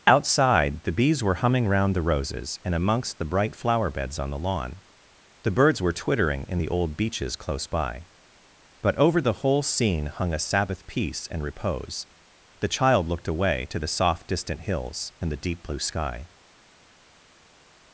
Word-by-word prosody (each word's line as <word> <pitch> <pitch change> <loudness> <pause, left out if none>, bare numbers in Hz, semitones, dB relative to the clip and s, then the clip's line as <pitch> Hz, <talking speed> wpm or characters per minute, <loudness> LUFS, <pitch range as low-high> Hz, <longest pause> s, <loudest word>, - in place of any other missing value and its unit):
Outside 70 +1 +6
the - - -2
bees 140 +5 +3
were 95 -4 0
humming 120 -1 +4
round 100 0 +3
the 90 - +1
roses 75 -4 -2
and 90 - -1
amongst 110 +9 0
the 85 - -3
bright 100 +7 0
flower 115 -5 +1
beds 70 0 -5
on 70 0 -4
the 70 - -6
lawn; 85 -8 -4 0.7
the - - +1
birds 145 +5 +5
were 90 -2 +1
twittering 75 -4 0
in 90 - -2
the 80 -3 -1
old 85 -3 -1
beeches 105 - -2
close 70 +2 -5
by; 70 -8 -4 0.8
but - - +2
over 165 +6 +5
the - - 0
whole 135 +1 +4
scene 105 - +1
hung 85 +3 -3
a 75 - -2
Sabbath 95 +1 0
peace 90 - -4
and 80 -3 -5
repose. 75 - -5 0.5
The - - 0
child 125 -10 +4
looked 85 0 -4
away 80 -6 0
to - - -3
the - - -4
soft - - +1
distant - - -3
hills 60 -1 -4
and 80 - -3
the - - -8
deep 85 -1 -5
blue - - -6
sky. 75 0 -3
90 Hz, 175 wpm, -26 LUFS, 75-110 Hz, 0.8 s, Outside